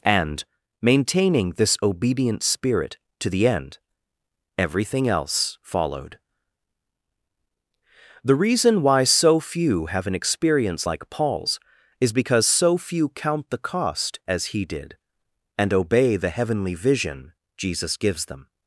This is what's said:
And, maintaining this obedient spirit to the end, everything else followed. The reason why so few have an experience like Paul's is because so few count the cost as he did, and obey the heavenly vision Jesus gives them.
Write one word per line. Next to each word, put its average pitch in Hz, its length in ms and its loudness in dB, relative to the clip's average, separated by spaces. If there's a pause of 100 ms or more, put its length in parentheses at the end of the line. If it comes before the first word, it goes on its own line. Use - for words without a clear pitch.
And, 82 400 4 (380)
maintaining 135 680 2
this 107 320 0
obedient 117 580 0
spirit - 560 -2 (200)
to - 100 -4
the 95 180 2
end, 76 320 -2 (800)
everything 101 520 -2
else - 540 -2
followed. 71 560 -4 (2000)
The 131 100 4
reason 220 480 4
why 135 220 4
so 160 360 4
few 135 460 -2
have 92 200 -4
an 98 80 -2
experience 107 760 0
like 82 240 -6
Paul's - 480 -4 (420)
is 120 120 2
because 117 340 2
so 175 320 2
few 165 320 -2
count 151 400 -6
the 120 80 -4
cost - 680 -6
as 92 180 -2
he 104 180 -4
did, 73 320 -10 (600)
and 101 180 0
obey 110 420 2
the 87 140 -2
heavenly 104 440 -2
vision 80 580 -2 (240)
Jesus 85 400 -6
gives 95 300 -2
them. 69 220 -16 (180)